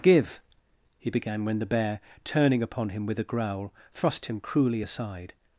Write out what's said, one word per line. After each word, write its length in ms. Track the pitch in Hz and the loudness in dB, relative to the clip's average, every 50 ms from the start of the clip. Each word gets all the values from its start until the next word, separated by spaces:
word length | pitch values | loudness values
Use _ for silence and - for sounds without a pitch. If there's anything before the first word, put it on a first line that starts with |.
| - | 8
"Give" 380 | 185 185 156 110 - - - _ _ _ _ _ _ _ _ _ _ _ _ | 8 8 8 6 2 -8 -16 _ _ _ _ _ _ _ _ _ _ _ _
he 120 | - 120 | -8 -4
began, 340 | 113 120 - 113 107 107 107 | -4 -2 -4 -2 -4 -4 -2
when 140 | 107 110 107 | -2 -2 -2
the 80 | 110 | -2
bear 320 | 101 120 117 110 104 107 104 _ - - - _ | 0 0 0 0 -2 -4 -6 _ -20 -20 -12 _
turning 400 | - - 151 147 139 131 120 - | -2 2 4 4 4 4 2 0
upon 260 | - - - 113 101 | -4 -4 -6 -6 -4
him 160 | 95 107 104 | -4 -6 -4
with 140 | 104 110 110 | -4 -4 -4
a 100 | 110 - | -4 -4
growl, 420 | - 120 113 104 98 95 101 101 _ - - _ _ | -4 -4 -2 -4 -4 -6 -8 -10 _ -20 -20 _ _
thrust 320 | - - 160 - - - | 0 0 0 0 -2 -8
him 140 | - 113 104 | -8 -8 -8
cruelly 420 | - - - 147 135 123 117 110 | -8 -2 0 2 2 2 0 -2
aside. 540 | 104 - - - 117 104 95 90 90 90 - _ _ _ _ | -6 -6 -6 -8 -8 -8 -8 -12 -14 -16 -18 _ _ _ _